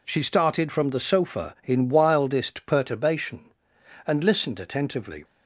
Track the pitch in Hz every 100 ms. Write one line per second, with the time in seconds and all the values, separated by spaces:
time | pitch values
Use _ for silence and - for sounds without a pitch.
0 | - 160 143 196 160 147 160 - 143 127
1 | - 190 175 - 80 - - 127 127 151
2 | 156 156 135 135 - - - 143 127 110
3 | 151 160 - - - _ _ _ _ -
4 | - 147 180 202 - 101 92 139 143 131
5 | 98 76 76 _